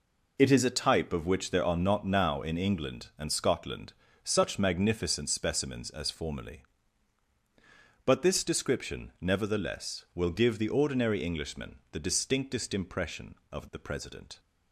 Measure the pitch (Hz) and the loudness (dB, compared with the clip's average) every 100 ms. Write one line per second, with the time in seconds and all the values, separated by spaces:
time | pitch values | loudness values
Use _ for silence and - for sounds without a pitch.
0 | _ _ _ - 131 135 120 - 139 110 | _ _ _ 4 8 8 6 2 4 4
1 | 76 87 80 92 - 92 87 85 92 104 | 4 -2 2 0 2 0 2 2 2 2
2 | 95 98 85 71 78 85 98 92 69 60 | 2 2 2 0 -2 0 0 0 -4 -8
3 | - - 76 - 101 85 69 55 55 _ | -16 -10 -6 0 2 0 -2 -10 -12 _
4 | _ _ - - 185 - 95 87 104 110 | _ _ -2 0 0 2 2 4 0 0
5 | 87 - 73 - 85 - 67 62 58 67 | -4 -4 -4 -4 -2 -2 -6 -10 -12 -8
6 | 76 - 80 71 57 - _ _ _ _ | -8 -6 -6 -6 -10 -16 _ _ _ _
7 | _ _ _ _ _ _ _ - _ _ | _ _ _ _ _ _ _ -20 _ _
8 | - 131 180 185 - 160 - 120 - 64 | 2 4 4 2 0 -2 0 -2 -2 -10
9 | 58 _ 90 98 104 104 76 50 - - | -12 _ 0 2 2 -2 -2 -6 -10 -12
10 | - - 87 85 120 107 107 131 147 131 | -12 -2 -2 4 2 2 0 2 2 2
11 | 117 104 80 80 71 - 60 - _ 82 | 2 0 -2 -4 -6 -8 -12 -14 _ -6
12 | 85 - - 135 135 117 - 98 90 - | -2 -2 0 0 0 -6 -2 -4 -4 -4
13 | 85 - 53 - _ 71 69 - - 71 | -6 -8 -14 -18 _ -12 -10 -14 -8 -8
14 | 73 - - - _ _ _ | -8 -14 -18 -20 _ _ _